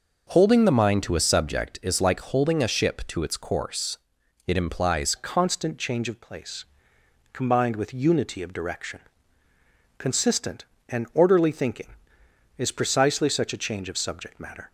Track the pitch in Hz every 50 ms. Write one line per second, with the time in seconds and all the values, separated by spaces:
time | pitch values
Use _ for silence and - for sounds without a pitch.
0 | _ _ _ _ _ _ - 165 190 208 240 233 226 202 143 117 107 101 101 101
1 | - - 87 78 - - - 87 78 73 62 60 58 - - - - 95 90 -
2 | 95 92 92 - - - - 135 143 156 165 160 123 104 - - 110 85 - -
3 | - - - 85 78 73 - - - - - 71 58 - - - - - - _
4 | _ _ _ _ _ _ _ _ _ - 90 92 87 82 - - 90 87 85 76
5 | 71 - - - - - - 175 180 180 - - - 160 156 - - - 123 117
6 | 113 123 107 _ - _ 98 82 - - - - - _ _ _ _ _ _ _
7 | _ _ _ _ _ _ - - 131 123 123 123 123 120 110 104 104 - - 123
8 | 131 160 170 151 110 - - 95 87 85 92 90 85 87 85 - - - - -
9 | _ _ _ _ _ _ _ _ _ _ _ _ _ _ _ _ _ _ _ _
10 | - 135 123 - - 240 226 - - 92 87 - - _ _ _ _ - 127 117
11 | 117 - _ 151 170 185 196 175 165 160 147 - 143 120 107 - - - - -
12 | _ _ _ _ _ _ _ _ _ _ _ - 123 - - - 123 - - 139
13 | 131 147 - - 160 143 - - 117 - - 107 - - 110 98 92 92 90 -
14 | - - 78 85 - - _ - 82 - - - - -